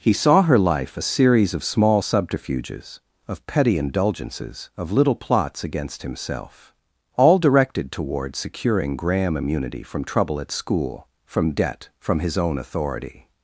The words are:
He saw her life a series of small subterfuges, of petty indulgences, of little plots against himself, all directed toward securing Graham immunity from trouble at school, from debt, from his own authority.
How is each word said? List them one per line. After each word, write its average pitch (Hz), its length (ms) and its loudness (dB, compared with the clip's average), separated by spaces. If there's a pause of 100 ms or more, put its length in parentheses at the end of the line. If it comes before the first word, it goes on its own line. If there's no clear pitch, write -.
He 107 120 4
saw 156 280 4
her 160 160 4
life 80 400 0
a 87 100 -6
series 123 460 4
of 80 100 -6
small 107 380 2
subterfuges, - 1000 -4 (260)
of - 200 -10
petty 127 300 2
indulgences, 71 1000 -4
of 87 160 -6
little 135 220 4
plots 104 500 -2
against 76 380 -6
himself, - 720 -10 (440)
all 156 200 6
directed 135 540 2
toward 69 460 -6
securing 87 580 -2
Graham 87 400 0
immunity 69 480 -2
from 69 220 -6
trouble 78 340 0
at 71 140 -8
school, 71 560 -4 (160)
from 80 260 0
debt, 73 460 -4
from 87 220 -2
his 80 180 -2
own 85 220 0
authority. 65 680 -8 (160)